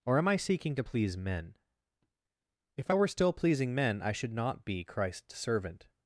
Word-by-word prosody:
Or 125 +2 +4
am 160 +5 +4
I 200 - +6
seeking 180 -6 0
to 135 - -1
please 105 -6 -1
men? 90 -3 -5 1.2
If 135 - -7
I 185 - +6
were 200 +1 +6
still 180 -2 +3
pleasing 140 -7 +2
men, 115 -7 +1
I 105 +1 0
should 115 +2 -4
not 115 +4 -3
be 90 -4 -4
Christ's 95 -2 -5
servant. 100 -7 -3
125 Hz, 190 wpm, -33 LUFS, 100-155 Hz, 1.2 s, I